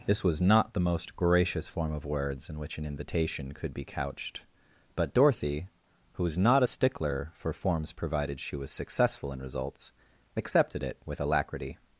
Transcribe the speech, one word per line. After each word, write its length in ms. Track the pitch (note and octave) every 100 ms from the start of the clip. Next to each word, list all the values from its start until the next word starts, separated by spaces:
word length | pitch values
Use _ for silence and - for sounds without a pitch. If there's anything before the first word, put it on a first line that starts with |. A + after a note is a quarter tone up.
| -
This 160 | A2
was 180 | F#2 D#2
not 320 | F2+ A2 -
the 60 | -
most 360 | F2 E2+ -
gracious 540 | - F2 F2 F2 E2+ -
form 240 | - D#2
of 120 | D2+
words 440 | D2 D2 C#2+ C#2 -
in 80 | D2+
which 200 | D2+ -
an 80 |
invitation 680 | D2+ C#2+ D2 F2 D#2+ - C2+
could 200 | C#2 D2+
be 120 | C2
couched; 600 | C2+ - C#2 C2+ - - - _ _ _ _
but 180 | - D#2+
Dorothy, 540 | B2 C#3+ - D2 D2 F2+ _ _ _ _
who 100 | -
was 140 | F2 D#2+
not 260 | G#2 C3+
a 40 |
stickler 680 | B2+ - B2+ - D2+ C#2 D2
for 180 | _ E2
forms 400 | - F#2+ E2 D#2
provided 460 | - E2 D2+ C#2+ C#2
she 180 | - C#2+
was 140 | C2+
successful 600 | - D#2 - B2 - C#2+
in 80 | C2+
results, 520 | C2 C2 C2 - - _ _ _ _ -
accepted 480 | - F3 - -
it 140 | C#2 - -
with 140 | D#2
alacrity. 580 | C#2+ D2 C#2+ C#2+ C2+ - _